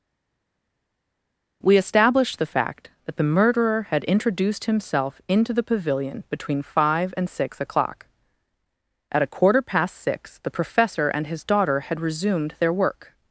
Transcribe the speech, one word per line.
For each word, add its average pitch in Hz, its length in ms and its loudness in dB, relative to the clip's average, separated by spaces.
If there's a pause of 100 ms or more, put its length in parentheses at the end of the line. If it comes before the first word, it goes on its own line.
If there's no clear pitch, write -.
(1600)
We 196 140 6
established 233 640 2
the 156 80 -2
fact - 420 -4 (160)
that - 120 -10
the 151 140 2
murderer 220 600 2
had 151 140 0
introduced 196 580 -2
himself 151 640 -2
into 220 260 2
the 233 80 0
pavilion 147 680 -4
between 143 360 -4
five 160 520 0
and 185 140 -2
six - 300 -6
o'clock. - 480 -2 (1040)
At 147 100 2
a 139 60 0
quarter 214 340 4
past 180 340 -2
six - 460 -6
the - 80 -4
professor - 580 0
and 151 200 -4
his 160 160 -8
daughter 165 380 0
had 160 180 -6
resumed 160 580 -2
their 170 160 0
work. - 400 -4 (160)